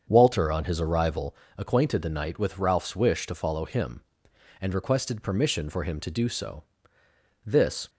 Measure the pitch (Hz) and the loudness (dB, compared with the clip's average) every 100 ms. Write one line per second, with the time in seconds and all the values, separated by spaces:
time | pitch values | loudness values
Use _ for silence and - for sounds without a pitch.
0 | - 110 123 - 78 78 80 82 80 82 | 6 8 8 6 0 0 -2 -2 0 2
1 | 82 76 71 _ - - 101 123 147 98 | 2 0 -8 _ -20 -12 0 2 2 0
2 | 80 78 78 - 101 92 92 90 - 92 | -2 -4 -6 -4 -4 0 2 2 -2 0
3 | 117 80 - 87 85 78 80 123 69 58 | 2 2 -4 -4 -4 -2 -4 -4 -4 -8
4 | _ _ _ _ - - 95 92 - 135 | _ _ _ _ -20 -8 -4 -4 0 -2
5 | - 113 - 98 151 - 76 90 78 78 | 0 -6 -2 0 0 -2 -4 -4 -4 -4
6 | - 85 117 - 52 73 _ _ _ _ | -6 -4 -4 -4 -10 -12 _ _ _ _
7 | _ _ _ _ 107 139 82 - - | _ _ _ _ 0 4 4 0 -12